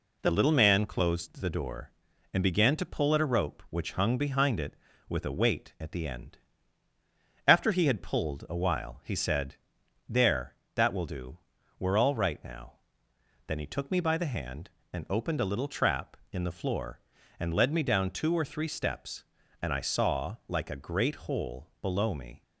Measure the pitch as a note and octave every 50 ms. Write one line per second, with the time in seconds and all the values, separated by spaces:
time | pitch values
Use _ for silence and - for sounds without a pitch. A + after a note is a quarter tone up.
0 | _ _ _ _ - F2 E2+ F#2+ A2+ D3+ D#3+ C#3 A2 G#2 G2 G2+ A2+ - - -
1 | F2+ E2+ E2+ F2 - - - - - F2+ E2 F2 C#2+ B1+ A#1 A#1 - - _ _
2 | _ _ _ _ _ _ - F#2+ F2+ F#2+ E2+ G#2 G#2+ A#2+ C3 - F3 - - -
3 | D3 D3 D3+ D3+ D#3 C3+ B2 G#2+ D#2+ D2+ - - - - - E2+ E2 - - -
4 | G2 G#2+ B2+ A#2+ C#3+ C#3+ C3 C3 C#3 C#3+ A#2 E2 D2 C#2+ - _ _ _ _ _
5 | _ - F2+ D#2+ - D2 C2+ E2 A2+ A#2+ F2 - - - _ _ D#2+ D2+ - F2
6 | D#2+ D2 B1+ A#1+ A1+ B1+ - _ _ _ _ _ _ _ _ _ _ _ _ _
7 | _ _ _ _ _ _ _ _ _ - D#3+ F3 - F3+ F3 F#3 E3+ C#3+ A#2+ F#2+
8 | - - - B2 E2+ D2+ C#2+ C#2 - - E2+ F2 F2+ F#2 D#2+ A#1 A1 A1+ - -
9 | _ - G2+ - - - D#2 C#2+ C#2 C#2 - _ _ _ _ _ _ _ _ _
10 | _ - G#2+ B2 B2 G#2 D2+ B1+ B1 - _ _ _ _ _ A2 A2+ A#2 F2 F#2+
11 | E2+ C#2+ D#2 C2+ B1+ C2 D2+ - _ _ _ _ _ _ _ _ F#2 F#2 F#2+ G#2+
12 | A#2+ C#3 C#3+ A#2 G2+ F2 D2 - - B1 A#1+ A1+ A#1 - - _ _ _ _ _
13 | _ _ _ _ _ _ _ _ _ - D#2+ D2+ D2+ - - C#3+ C#3 - F#3 F3+
14 | D#3+ E3 D#3+ E3 E3+ D3 A#2+ E2 C2 B1 C2 D2 F2+ - _ _ _ _ - E2+
15 | D#2+ - F#2 A2+ - - D#3+ A#2 A2 F#2+ G2+ G#2+ C3+ C#3+ - - C3+ G2+ C#2 C2+
16 | - _ - - - _ - F2+ F2+ F2 F2 - - C#3 A2+ D2+ A#1+ A#1 B1 _
17 | _ _ _ _ - _ _ - E2+ E2+ E2 F#2+ A#2+ C#3 D3+ E3 C#3+ B2+ A2 G2
18 | F#2+ F#2 - - - D#3+ F3 E3+ D3+ - - D3+ D#3 D#3+ - - - G2 B1 -
19 | _ - - - _ _ _ _ _ _ _ _ - E2 C#2+ C#2 C2 - - -
20 | A2+ F#2 D2 C2+ C#2 D#2+ A2 - _ - F2+ E2 D#2 - D#2 C#2 - - E2 F#2
21 | A#2 D3 D3+ - - - C#3+ G#2+ D#2 B1 A#1+ C2 - _ _ _ - F#2+ F2+ G2
22 | G#2+ A2+ F2 C#2 B1 A#1 A#1+ - _ _ _ _